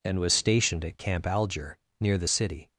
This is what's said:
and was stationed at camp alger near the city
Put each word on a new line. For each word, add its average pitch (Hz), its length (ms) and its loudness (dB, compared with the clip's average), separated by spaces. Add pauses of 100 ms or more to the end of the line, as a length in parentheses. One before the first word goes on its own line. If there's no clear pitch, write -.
and 95 160 0
was 87 140 2
stationed 107 540 2
at - 140 -10
camp 90 280 -4
alger 95 520 -2 (220)
near 101 180 2
the 85 100 0
city 85 540 -2